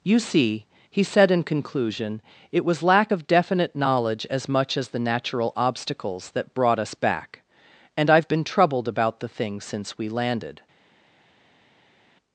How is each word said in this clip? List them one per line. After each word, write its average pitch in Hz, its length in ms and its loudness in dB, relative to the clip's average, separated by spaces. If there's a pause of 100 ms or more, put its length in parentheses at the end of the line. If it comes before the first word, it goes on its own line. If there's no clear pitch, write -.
"You 208 140 2
see," 117 480 0 (240)
he 202 140 0
said 196 260 4
in 175 140 2
conclusion, 113 760 -4 (320)
"it 170 100 2
was 156 180 0
lack 190 300 4
of 175 160 -2
definite 175 480 2
knowledge 127 540 0
as 131 200 -4
much 135 300 0
as 131 120 -4
the 123 100 -6
natural 117 560 -2
obstacles 117 760 -4
that - 240 -6
brought 120 240 2
us 107 160 -6
back - 480 -4 (540)
and 151 120 2
I've 160 200 6
been 160 160 0
troubled 139 440 0
about 113 340 0
the 120 60 -6
thing 101 320 -6
since - 380 -10
we 110 100 -6
landed." 113 540 -4 (1700)